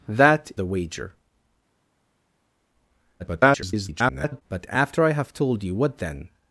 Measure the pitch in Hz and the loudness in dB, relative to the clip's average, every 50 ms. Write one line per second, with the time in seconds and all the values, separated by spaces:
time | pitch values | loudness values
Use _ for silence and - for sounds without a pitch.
0 | _ - 107 113 139 147 156 151 - - - - 95 90 98 92 87 82 - - | _ -6 2 4 6 6 6 2 -2 -10 -8 -6 -6 -4 -2 -4 -4 -6 -8 -12
1 | - - _ _ _ _ _ _ _ _ _ _ _ _ _ _ _ _ _ _ | -12 -14 _ _ _ _ _ _ _ _ _ _ _ _ _ _ _ _ _ _
2 | _ _ _ _ _ _ _ _ _ _ _ _ _ _ _ _ _ _ _ _ | _ _ _ _ _ _ _ _ _ _ _ _ _ _ _ _ _ _ _ _
3 | _ _ _ _ - - 85 82 131 135 139 - 113 92 107 107 101 101 76 - | _ _ _ _ -10 -8 2 6 6 6 6 4 0 -4 -4 -4 -4 -6 -2 0
4 | 117 131 135 - 147 147 135 - _ _ 95 90 - - - 127 143 - - - | 0 0 0 -2 -6 -6 -6 -10 _ _ -8 -8 -6 -4 0 0 0 0 2 2
5 | 160 156 151 147 139 - _ - 147 131 123 104 101 90 92 104 139 147 127 - | 2 2 2 0 -4 -6 _ -2 0 0 0 -2 -2 -4 -2 0 -2 -2 -2 -6
6 | - 80 73 69 - - _ _ _ _ | -8 -8 -8 -10 -14 -18 _ _ _ _